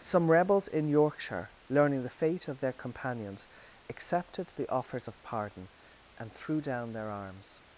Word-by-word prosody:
Some 170 -3 +6
rebels 195 +4 +7
in 155 -1 0
Yorkshire, 150 0 +2 0.2
learning 140 0 +5
the 125 - -6
fate 165 +5 -1
of 140 -3 -7
their 130 -2 -1
companions, 120 -5 -7 0.4
accepted 175 +1 -2
the - - -6
offers 125 -2 -3
of 110 -6 -10
pardon, 105 -5 -7 0.5
and 110 -2 -12
threw 155 0 -3
down 120 -5 -4
their 110 -1 -6
arms. 100 -1 -10
130 Hz, 155 wpm, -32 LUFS, 115-155 Hz, 0.5 s, rebels